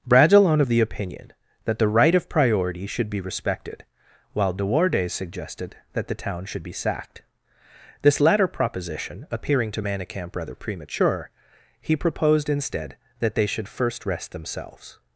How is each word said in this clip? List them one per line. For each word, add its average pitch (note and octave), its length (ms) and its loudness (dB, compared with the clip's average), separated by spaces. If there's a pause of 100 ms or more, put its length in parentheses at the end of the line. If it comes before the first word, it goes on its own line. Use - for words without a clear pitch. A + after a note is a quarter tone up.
Bragelonne D#3 540 6
of B2+ 100 2
the A#2 100 4
opinion - 540 -2 (320)
that A2 120 0
the A2 100 4
right B2 280 6
of - 140 0
priority G2 580 2
should A2 220 -2
be G#2 100 -2
respected, - 640 -6 (480)
while G2 220 0
De G2 120 -2
Wardes A#2 460 0
suggested F2+ 640 -8 (160)
that G#2+ 160 -4
the A2+ 80 -2
town F#2 300 -6
should F2 180 -8
be F2 80 -10
sacked. - 500 -6 (800)
This D3 200 4
latter F#3 260 4
proposition F2+ 840 -6
appearing A#2 420 -2
to G#2 100 -6
Manicamp F#2+ 560 -6
rather E2 200 -6
premature, F#2 760 -2 (500)
he D#3 160 0
proposed D#3 520 2
instead F2 460 -4 (260)
that A2 140 0
they G#2+ 120 2
should G#2 220 -6
first - 360 -4
rest - 280 -4
themselves. - 680 -12 (160)